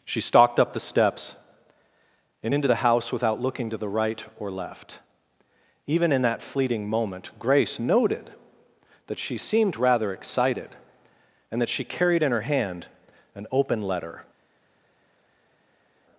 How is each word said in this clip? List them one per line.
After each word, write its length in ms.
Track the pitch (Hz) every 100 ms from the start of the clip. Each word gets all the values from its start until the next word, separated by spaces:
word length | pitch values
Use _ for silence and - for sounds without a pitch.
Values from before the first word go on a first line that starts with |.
She 160 | - 110
stalked 380 | - 131 120 -
up 140 | 123
the 60 | 117
steps 580 | - 123 104 - - - _ _ _ _ _ _ _ _ _ _
and 120 | 117
into 160 | 143 143
the 100 | 110
house 360 | 123 117 -
without 280 | 120 117 107
looking 300 | 127 - 113
to 60 | 104
the 120 | 104
right 360 | 104 110 113 - -
or 120 | 104
left. 480 | 95 87 92 - - _ _ _ _ _ _ _ _ -
Even 240 | 165 165
in 100 | 135
that 200 | 123 113
fleeting 460 | - 135 131 113 104
moment 420 | 113 110 92 - -
Grace 400 | 113 139 117 -
noted 520 | 120 214 226 104 - - - _ _ _ _ _ -
that 120 | 110
she 180 | - 120
seemed 400 | - 226 208 110
rather 360 | 127 120 107
excited 640 | 95 - - 131 104 85 - - _ _ _ _ _ _
and 100 | 117
that 80 | 117
she 160 | -
carried 380 | - - 180 170
in 100 | 147
her 80 | 117
hand 460 | 113 143 101 87 - _ _ _ _
an 120 | 101 104
open 320 | 135 135 113
letter. 420 | 101 90 82 - - _ _ _ _ _ _ _ _ _ _ _ _ _ _ _ _ _ _